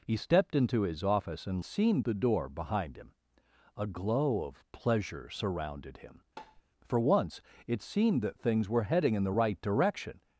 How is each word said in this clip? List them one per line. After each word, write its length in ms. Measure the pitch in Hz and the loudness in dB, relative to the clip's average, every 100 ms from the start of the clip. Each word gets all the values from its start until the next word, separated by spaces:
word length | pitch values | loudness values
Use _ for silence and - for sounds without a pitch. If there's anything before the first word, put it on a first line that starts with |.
He 120 | - 110 | -2 -4
stepped 380 | - 170 190 | 4 2 4
into 260 | 147 123 120 | 0 2 2
his 220 | 95 80 | 0 0
office 420 | 98 101 87 78 | 2 0 0 -8
and 200 | - 92 | -4 -4
seemed 400 | - - 226 180 | -4 0 2 2
the 100 | 123 | 0
door 360 | 107 123 101 69 | 0 2 2 -2
behind 480 | 73 82 107 80 62 | -8 -4 -4 -4 -10
him. 180 | - _ _ _ _ _ _ | -18 _ _ _ _ _ _
A 120 | - 104 | -6 -6
glow 580 | 87 98 120 147 107 | -2 0 2 2 0
of 180 | 73 - _ | -2 -8 _
pleasure 580 | - 120 113 98 76 60 | -4 0 0 0 -10 -12
surrounded 720 | - 104 87 76 73 71 69 | -4 -2 -2 -4 -6 -12 -14
him; 240 | - 73 _ - - - _ _ | -18 -20 _ -18 -18 -20 _ _
for 160 | _ 120 | _ 0
once 420 | 117 190 90 - _ - - | 4 2 0 -10 _ -20 -6
it 160 | 117 | -6
seemed 400 | - 202 226 151 | -2 2 2 2
that 180 | 104 - | 0 -2
things 300 | 120 110 98 | 2 2 2
were 140 | 117 | 0
heading 320 | 98 170 147 107 | 2 2 2 2
in 80 | |
the 80 | 98 | 2
right 300 | 98 113 98 | 2 0 0
direction. 580 | 104 104 190 - - - _ | 0 2 2 -2 -14 -14 _